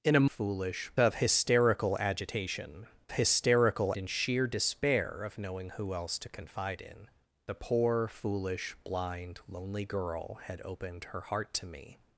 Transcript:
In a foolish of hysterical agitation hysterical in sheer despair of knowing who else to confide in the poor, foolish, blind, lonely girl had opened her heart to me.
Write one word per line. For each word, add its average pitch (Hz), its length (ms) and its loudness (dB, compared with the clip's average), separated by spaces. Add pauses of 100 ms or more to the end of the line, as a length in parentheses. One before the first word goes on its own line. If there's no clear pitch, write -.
In 151 120 6
a 139 140 8
foolish 98 760 0
of 117 160 6
hysterical 117 840 4
agitation 95 840 -4 (240)
hysterical 117 840 4
in 95 120 -4
sheer 127 400 0
despair 113 760 0
of 107 160 -8
knowing 92 320 -6
who 98 240 -4
else 87 240 -4
to - 140 -10
confide 95 500 -6
in - 300 -14 (340)
the - 80 -6
poor, 117 560 2
foolish, 95 680 -4 (100)
blind, 90 600 -4
lonely 98 380 -6
girl 87 600 -4
had - 180 -8
opened 90 420 -10
her 90 160 -8
heart 107 320 -4
to - 140 -6
me. 76 320 -14 (180)